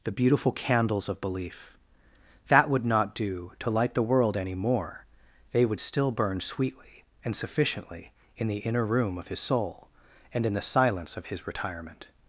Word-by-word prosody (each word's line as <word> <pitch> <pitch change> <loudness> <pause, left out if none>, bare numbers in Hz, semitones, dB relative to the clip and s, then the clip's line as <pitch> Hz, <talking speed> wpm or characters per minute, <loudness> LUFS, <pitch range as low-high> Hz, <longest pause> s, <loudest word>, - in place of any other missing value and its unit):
The 115 - -4
beautiful 130 +4 +3
candles 115 -6 0
of 95 -1 -5
belief, 95 -3 -8 0.7
that - - +7
would 130 -3 +1
not 110 -2 +2
do 95 -4 -5
to 120 - -3
light 115 +2 +1
the 120 - +1
world 115 -3 +3
any 95 -1 -4
more, 105 -3 -2 0.5
they 120 +1 +5
would 110 -3 -2
still 140 -1 +1
burn 105 -5 -1
sweetly 130 +8 -5 0.2
and - - -3
sufficiently - - -2 0.3
in 115 - -2
the 105 -1 -3
inner 115 +2 -1
room 110 -5 0
of 90 - -11
his - - -4
soul, - - 0 0.5
and 120 -1 0
in 105 - 0
the 100 - -2
silence 120 - +4
of - - -11
his - - -9
retirement. 85 -2 -8
110 Hz, 175 wpm, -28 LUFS, 95-120 Hz, 0.7 s, that